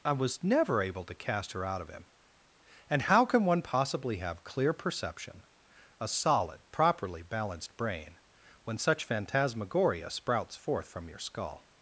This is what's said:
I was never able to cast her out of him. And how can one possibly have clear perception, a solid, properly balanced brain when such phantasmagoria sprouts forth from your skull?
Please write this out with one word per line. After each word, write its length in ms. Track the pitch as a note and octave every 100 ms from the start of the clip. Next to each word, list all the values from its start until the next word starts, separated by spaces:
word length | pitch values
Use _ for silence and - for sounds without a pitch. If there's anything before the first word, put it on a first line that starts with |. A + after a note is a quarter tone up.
I 100 | D3+
was 300 | C#3 C3 -
never 380 | F3+ C4+ D#4+ A#2
able 220 | F#2+ F#2
to 100 | F2
cast 360 | F2+ - G#2 -
her 100 | F#2
out 180 | F#2+ F#2+
of 80 | D#2+
him. 180 | - - _ _ _ _ _ - - -
And 140 | D3
how 220 | - G3+
can 200 | B3 A#3+
one 160 | F#3+ E3+
possibly 560 | - B2+ C3+ - B2+ G2+
have 260 | F2+ E2+
clear 300 | - - C#3
perception, 720 | D#3+ - - E2 - - F2 - _ _ - - _
a 80 | A2
solid, 540 | - E3 B2+ F2 D2+ -
properly 520 | - D#3+ - F#2+ E2
balanced 540 | E2+ A2 G#2+ E2+ - -
brain 400 | A#2 E2+ D2+ - _ _ - -
when 140 | - A2
such 280 | - D3+
phantasmagoria 1040 | - A2 G2+ C3+ C#3 A2+ G2 F3 F3+ F2 E2
sprouts 460 | - - A#2 F#2
forth 320 | - - B2+ E2+
from 220 | - E2
your 100 | F#2+
skull? 500 | - - E2+ - - _